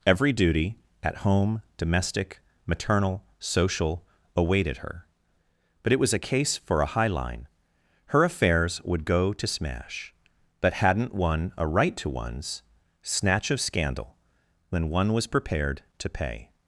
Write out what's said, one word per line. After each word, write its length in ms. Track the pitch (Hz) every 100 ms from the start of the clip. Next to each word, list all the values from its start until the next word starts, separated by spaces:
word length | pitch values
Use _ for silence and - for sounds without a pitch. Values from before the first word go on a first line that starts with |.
Every 280 | - 90 143
duty 440 | 113 87 80 85 - _ _
at 140 | 82 -
home, 440 | 101 98 101 110 _ -
domestic, 640 | 82 87 90 101 98 - _ _
maternal, 580 | - 85 - 101 98 95 _ _
social, 640 | - 92 92 - 80 85 _ _ _
awaited 420 | - 85 98 80 -
her; 280 | - 85 _ _ _ _ _ _ _ _
but 80 | 113
it 80 | 131
was 140 | 131
a 120 | 101
case 320 | - 131 147 -
for 240 | - 80
a 100 | 71
high 180 | 110 110
line. 400 | 80 62 58 - _ _ _ _ _ _
Her 160 | 139
affairs 580 | 170 - 98 85 85 -
would 180 | 87 87
go 300 | 76 87 95
to 140 | 104 -
smash, 680 | - 76 60 - - - _ _ _ _ _
but 140 | 92
hadn't 380 | - 98 98 127
one 380 | 101 85 78 87 -
a 100 | 80
right 300 | 87 147 -
to 120 | 76
one's 540 | 62 58 62 - - _ _ _ _
snatch 480 | - - 98 95 -
of 80 | 135
scandal 560 | - - 73 62 - _ _ _ _ _ _
when 200 | 87 80
one 220 | 85 101
was 160 | 113 -
prepared 540 | 135 - 80 71 67 _ _
to 100 | -
pay? 400 | - 67 57 - _